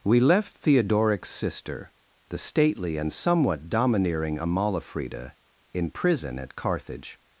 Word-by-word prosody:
We 115 +4 +5
left 175 - +4
Theodoric's 110 - +3
sister, - - -5 0.4
the - - -6
stately 100 - +1
and 75 0 -3
somewhat 130 - +1
domineering 90 -10 +1
Amalafrida 90 +3 -3 0.4
in 85 -2 -2
prison 135 - -1
at 65 - -11
Carthage. - - -6
100 Hz, 115 wpm, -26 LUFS, 80-130 Hz, 0.4 s, We